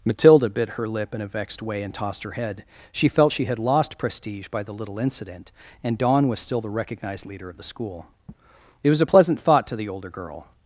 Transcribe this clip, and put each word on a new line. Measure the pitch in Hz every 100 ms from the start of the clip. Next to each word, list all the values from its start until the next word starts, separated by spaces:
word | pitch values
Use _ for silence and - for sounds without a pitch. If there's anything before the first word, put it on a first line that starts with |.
Matilda | 113 110 160 156 117
bit | 107 113
her | - 113
lip | 110 104
in | 110
a | 101
vexed | 107 101 -
way | 110 104
and | 101
tossed | - 101 -
her | 104
head. | 120 113 101 - - -
She | - 147
felt | - 151
she | - 127
had | 117
lost | 117 147 151 -
prestige | 120 - 110 101 95
by | 110
the | 104
little | 104 104 101
incident, | 131 - 92 90 - _ - -
and | 123 113
Dawn | 123 139 139
was | 107
still | - 123
the | 110
recognized | 110 110 107 104 98 -
leader | 98 92
of | 85
the |
school. | - - 110 87 - _ - - _ _ - _
It | 143
was | 151
a |
pleasant | 165 190 170 156
thought | - 143 -
to |
the | 110 104
older | 95 95
girl. | 92 85 76 - _